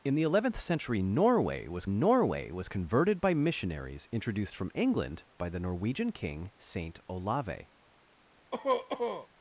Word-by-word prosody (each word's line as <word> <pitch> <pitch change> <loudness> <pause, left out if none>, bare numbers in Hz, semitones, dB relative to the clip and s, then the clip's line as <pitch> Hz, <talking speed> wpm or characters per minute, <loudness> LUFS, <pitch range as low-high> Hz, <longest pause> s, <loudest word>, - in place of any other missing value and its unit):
In 140 0 +2
the 155 - +3
eleventh 210 +9 +3
century 125 - 0
Norway 210 - +4
was 90 +2 -6
Norway 215 - +4
was 90 +2 -6
converted 105 - +2
by 190 -2 +4
missionaries 85 - -1
introduced 105 -3 -3
from 95 - -4
England 235 +7 0 0.2
by 90 - -3
the 90 +1 -6
Norwegian 105 - -1
King, 85 - -7
Saint 85 -3 -5
Olave. 105 +10 -4
105 Hz, 130 wpm, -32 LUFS, -, 0.2 s, Norway